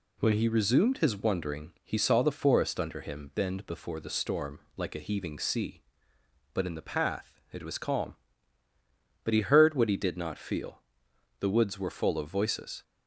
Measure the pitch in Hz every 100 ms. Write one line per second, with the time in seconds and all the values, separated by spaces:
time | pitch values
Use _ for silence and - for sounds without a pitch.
0 | _ _ 113 107 113 113 101 127 226 269
1 | 143 104 110 92 76 73 78 _ _ 107
2 | - 120 139 - 143 113 82 - 82 76
3 | 78 73 71 - 92 95 - 87 - 80
4 | 80 - - 82 71 73 _ - 85 80
5 | - 104 90 76 - 120 90 - _ _
6 | _ _ _ _ _ - 90 80 - 160
7 | 143 82 - _ _ - 80 - - 135
8 | 78 - _ _ _ _ _ _ _ _
9 | _ _ - 110 101 151 156 151 110 98
10 | 92 82 85 73 - 92 - - _ _
11 | _ _ _ _ 101 110 107 95 92 -
12 | 101 78 76 98 104 - - - _ _